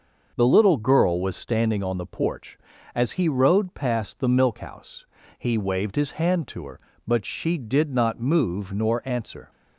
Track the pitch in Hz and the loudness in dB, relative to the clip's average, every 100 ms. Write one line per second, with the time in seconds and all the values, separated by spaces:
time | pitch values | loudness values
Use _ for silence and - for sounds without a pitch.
0 | _ _ _ - 123 180 208 139 117 135 | _ _ _ 2 6 6 6 2 4 4
1 | 95 87 95 - - 113 113 107 95 92 | 4 2 -2 -6 -2 0 0 0 -2 -4
2 | 85 - 101 69 - - _ - - 123 | -6 -2 -2 -2 -14 -20 _ -20 -10 -4
3 | 123 - 175 131 131 190 190 - 135 113 | -2 0 0 2 4 4 0 -4 -2 -2
4 | 104 - 123 127 131 - 69 50 - - | -4 -2 0 2 2 -2 -14 -14 -20 -20
5 | _ _ - _ 123 113 95 95 101 139 | _ _ -20 _ -2 -2 0 -2 -2 -2
6 | 147 - 170 180 151 90 69 67 _ _ | -4 -2 -2 -2 -4 -10 -10 -14 _ _
7 | - 117 - - 160 170 113 135 156 127 | -2 -2 -2 -6 -2 -2 0 0 0 0
8 | 117 113 123 170 104 92 95 98 110 120 | 0 0 0 2 0 -2 -4 -2 0 0
9 | 131 123 117 - - _ _ | -2 -4 -6 -16 -18 _ _